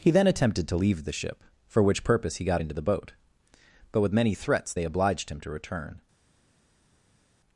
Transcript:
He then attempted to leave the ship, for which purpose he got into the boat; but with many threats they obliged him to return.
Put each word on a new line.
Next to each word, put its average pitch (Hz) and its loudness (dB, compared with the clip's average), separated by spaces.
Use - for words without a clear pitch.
He - 4
then 185 4
attempted 117 2
to 90 -2
leave 87 2
the 73 -8
ship, - -10
for 110 2
which 98 2
purpose 110 0
he 92 -8
got 87 0
into 76 -6
the 80 -6
boat; 92 -2
but 110 2
with 98 2
many 110 2
threats - -2
they 87 -4
obliged 90 -2
him 73 -10
to 80 -10
return. 76 -10